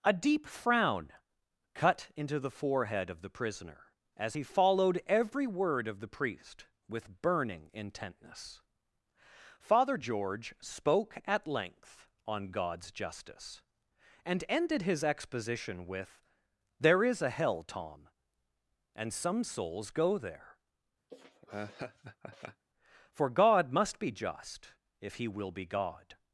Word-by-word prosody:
A 205 - +7
deep 295 - +2
frown 215 - +2 0.6
cut - - +3
into 150 0 -3
the 140 0 -4
forehead 120 -10 -1
of 85 -2 -14
the 100 - -11
prisoner 100 -10 -8 0.2
as 110 - -3
he 150 -2 -5
followed 190 0 +5
every 230 +7 +3
word 180 - 0
of 100 -3 -7
the 115 - -10
priest - - -6 0.2
with 110 -5 -9
burning 115 - 0
intentness. 105 -3 -12 1.0
Father 260 +5 +5
George 110 -3 -4
spoke 200 +9 +1
at 200 -5 0
length 110 -11 -7 0.2
on 105 -3 -5
God's 90 +1 -4
justice, - - -10 0.6
and 180 -1 -1
ended 315 - +2
his 170 -4 +1
exposition 120 - -3
with: 95 0 -9 0.6
"There 175 +6 +8
is 240 -7 +2
a - - +2
hell, - - 0
Tom. 75 -2 -12 0.8
And 110 +1 -5
some 220 +8 0
souls 100 - -6
go 175 +6 +2
there. - - -12 2.5
For 145 -3 +1
God 180 - +7
must - - +2
be - - -1
just - - -8 0.3
if - - -10
He 120 -1 -4
will 100 -2 -6
be 95 +1 -8
God." - - -5
130 Hz, 125 wpm, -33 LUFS, -, 2.5 s, There